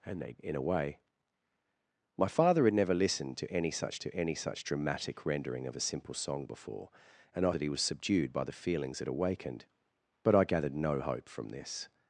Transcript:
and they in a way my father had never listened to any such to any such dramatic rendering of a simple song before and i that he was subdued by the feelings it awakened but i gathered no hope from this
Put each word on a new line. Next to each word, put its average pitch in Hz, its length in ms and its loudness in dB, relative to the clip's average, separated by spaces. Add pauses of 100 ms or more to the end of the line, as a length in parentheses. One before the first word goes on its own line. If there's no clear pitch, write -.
and 95 160 -6
they 60 160 -8
in 76 180 -6
a 67 60 -2
way 73 380 0 (1160)
my 95 120 2
father 165 360 4
had 107 100 6
never 95 200 4
listened 87 440 0
to - 120 -8
any 85 220 0
such - 300 -6
to - 120 -8
any 82 220 -2
such - 280 -6
dramatic 73 640 -4
rendering 65 400 -2
of 64 100 -6
a 65 40 -8
simple - 340 -6
song 71 320 -6
before - 440 -12 (440)
and 90 120 0
i 90 80 4
that 78 100 -2
he 73 80 0
was 71 120 -2
subdued 78 500 0
by 69 120 -2
the - 80 -6
feelings 71 480 -4
it 64 80 -4
awakened 67 580 -4 (580)
but 107 120 8
i 95 100 10
gathered 73 300 0
no 76 260 2
hope 65 280 -4
from 55 200 -10
this - 400 -10 (220)